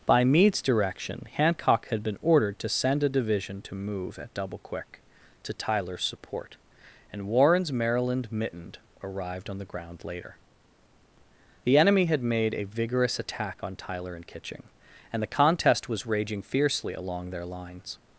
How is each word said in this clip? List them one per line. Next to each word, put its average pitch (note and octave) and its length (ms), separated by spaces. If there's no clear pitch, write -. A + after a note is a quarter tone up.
By B2 160
Meade's E3 400
direction G#2+ 680
Hancock D3+ 560
had A2 120
been G#2+ 200
ordered C3 380
to A2 100
send C#3 340
a C#3+ 60
division G#2+ 540
to - 100
move G2 440
at - 160
double G2 240
quick - 400
to A2 100
Tyler's F#2 500
support, - 520
and G2+ 160
Warren's D3+ 440
Maryland B2 580
mittened G#2+ 480
arrived F#2+ 460
on G2 80
the G2 80
ground E2+ 380
later. F2 340
The B2+ 140
enemy F#3 280
had D#3 180
made A2+ 300
a G2+ 120
vigorous A#2 540
attack G#2 440
on F#2+ 140
Tyler F2+ 380
and E2+ 120
Kitching, - 420
and A2 100
the A2 40
contest D3 640
was A2+ 180
raging G#2+ 340
fiercely C3+ 520
along F2+ 380
their F2 140
lines. F2+ 540